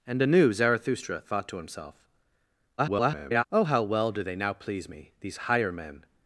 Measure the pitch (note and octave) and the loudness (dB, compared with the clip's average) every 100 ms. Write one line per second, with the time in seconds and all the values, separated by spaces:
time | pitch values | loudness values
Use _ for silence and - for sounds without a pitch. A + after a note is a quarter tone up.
0 | - B2+ C3+ F3 C#3 G2+ A#2 A#2 - A#2+ | -4 0 6 6 6 6 2 2 0 -4
1 | - E2+ _ G#2 - F#2+ D#2+ - D2 _ | -4 -8 _ -6 -4 -12 -10 -12 -14 _
2 | _ _ _ _ _ _ _ - D3 - | _ _ _ _ _ _ _ -2 0 2
3 | B2+ D#3 C3+ A#2+ - G#3+ F3 C3 G#2 A2 | 0 -2 -2 -2 2 0 2 2 2 0
4 | A2+ G#2 F#2 F#2 G2+ G2 - G2 E2+ D#2 | 0 -2 -6 -4 -6 -6 -6 -8 -8 -16
5 | D2+ _ G2 - - A#2+ G2+ F2 D#2 C#2+ | -20 _ -12 -10 -2 0 0 -4 -12 -16
6 | _ _ | _ _